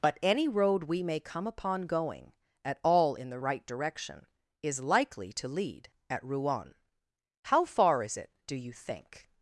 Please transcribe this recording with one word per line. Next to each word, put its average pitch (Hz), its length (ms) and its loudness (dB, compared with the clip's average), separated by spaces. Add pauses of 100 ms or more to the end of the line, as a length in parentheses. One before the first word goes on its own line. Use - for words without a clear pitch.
But 151 200 2
any 240 260 2
road 196 380 2
we 170 180 -2
may 160 160 -2
come 175 280 -6
upon 190 360 -4
going 156 520 -4 (300)
at 135 180 -4
all 165 320 6
in 127 160 -10
the 123 100 -8
right 135 280 -4
direction 127 640 -8 (340)
is 135 220 -4
likely 139 500 0
to - 140 -6
lead 143 440 -6 (180)
at - 140 -4
Rouen." 135 520 -4 (680)
"How 330 200 4
far 160 380 4
is 104 120 -6
it, - 160 -10 (140)
do 139 100 -6
you 123 160 -8
think?" - 560 -12 (140)